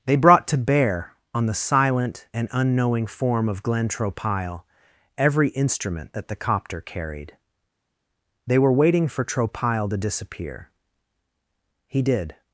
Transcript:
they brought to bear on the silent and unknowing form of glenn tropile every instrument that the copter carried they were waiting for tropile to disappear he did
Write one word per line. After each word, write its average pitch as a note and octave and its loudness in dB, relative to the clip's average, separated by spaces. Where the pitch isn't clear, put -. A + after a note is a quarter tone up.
they C#3 4
brought E3 6
to D3 0
bear A#2+ 0
on A#2 0
the A2 0
silent C3 0
and A#2 -2
unknowing B2 0
form A2+ -2
of G2 -6
glenn A2+ 0
tropile F#2+ -4
every C#3+ 2
instrument G#2 -2
that - -8
the G#2 -4
copter G2 -4
carried D#2 -10
they B2 2
were C3+ 4
waiting E3 4
for B2+ -4
tropile A2+ -2
to G#2 -2
disappear F#2+ -8
he C3+ -2
did G#2+ -2